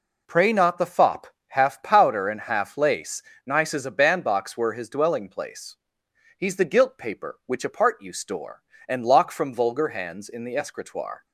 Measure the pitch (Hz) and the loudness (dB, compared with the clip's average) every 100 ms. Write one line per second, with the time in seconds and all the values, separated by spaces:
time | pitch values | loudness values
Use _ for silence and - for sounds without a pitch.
0 | _ _ _ 170 202 214 175 175 165 - | _ _ _ 2 4 4 2 2 -2 4
1 | 143 78 - _ _ - 135 - - 208 | 4 2 -14 _ _ 0 0 0 4 6
2 | 160 110 95 107 - 107 98 - 147 95 | 6 2 -4 -6 -4 -4 -4 0 0 0
3 | 76 - _ - - 147 156 147 131 104 | -6 -14 _ -20 -2 -2 0 -4 -6 2
4 | 147 180 120 98 - - 113 110 110 135 | 2 4 0 -2 -2 -2 -2 -2 -8 0
5 | 160 143 95 - 67 - - - _ _ | 0 0 -6 -10 -10 -12 -20 -20 _ _
6 | _ _ _ _ 190 190 160 214 262 - | _ _ _ _ -6 -2 2 4 2 0
7 | 117 92 76 - - 127 143 - 233 - | -10 -10 -12 -14 -8 -6 -6 0 0 0
8 | 92 - - 90 67 - _ _ - 127 | -14 -12 -8 -8 -8 -18 _ _ -6 -4
9 | 117 143 175 - 143 120 120 117 151 107 | 6 6 4 -4 -6 0 0 0 -4 -4
10 | 87 92 104 117 123 127 143 - - 85 | -8 -10 -14 -12 -6 -6 -6 -12 -10 -8
11 | 53 - _ | -8 -12 _